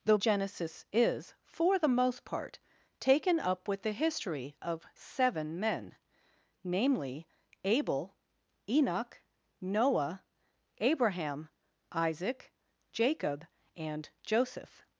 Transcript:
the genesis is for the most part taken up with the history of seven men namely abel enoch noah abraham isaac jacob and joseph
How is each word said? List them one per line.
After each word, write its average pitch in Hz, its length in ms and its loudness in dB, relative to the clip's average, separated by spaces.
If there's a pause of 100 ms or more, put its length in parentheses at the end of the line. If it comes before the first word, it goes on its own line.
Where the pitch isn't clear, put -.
the 214 160 4
genesis 196 720 -2
is 170 420 2 (100)
for 359 360 2
the 302 80 2
most 247 360 2
part - 360 -8 (400)
taken 302 400 4
up 185 260 -2
with 196 160 -2
the 220 100 -2
history 190 720 -2
of 165 220 -4 (100)
seven 170 640 -2
men 160 380 -4 (680)
namely 180 640 0 (380)
abel 190 500 0 (560)
enoch 233 500 0 (400)
noah 190 600 0 (560)
abraham 175 680 0 (420)
isaac 165 640 -2 (400)
jacob 170 540 0 (280)
and 156 360 -6 (120)
joseph - 600 -4 (180)